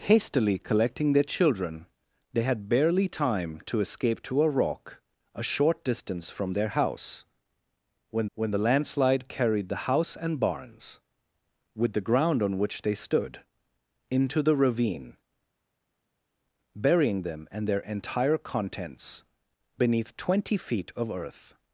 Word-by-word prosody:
Hastily 135 - +5
collecting 120 +9 +1
their 145 0 +4
children, 95 - +1 0.5
they 115 - +2
had 115 -4 -1
barely 165 - +3
time 95 - -2
to 115 - -1
escape 115 +3 +1
to 135 +2 +1
a 155 - +5
rock 135 -3 -2 0.4
a - - -6
short 155 +4 +2
distance 95 -9 -2
from 95 -2 -4
their 105 +2 0
house, - - -2 0.8
when 115 0 -1
when 110 -1 -2
the 105 +1 0
landslide 130 0 +3
carried 110 -6 0
the - - -4
house 150 +6 +1
and 165 -4 -3
barns, - - -4 0.8
with 115 0 0
the 105 - 0
ground 130 - +2
on 100 -2 0
which 105 +1 -1
they 105 0 0
stood, - - -2 0.7
into 135 +4 +2
the 155 +1 +4
ravine, 115 - 0 1.6
burying 105 - +3
them 80 -2 -8
and 105 +1 -5
their 100 -1 +1
entire 125 +9 -1
contents 95 - -4 0.5
beneath 115 -2 +1
twenty 200 +3 0
feet 115 - -4
of 120 -2 -3
earth. 90 -2 -9
115 Hz, 135 wpm, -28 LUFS, 100-140 Hz, 1.6 s, Hastily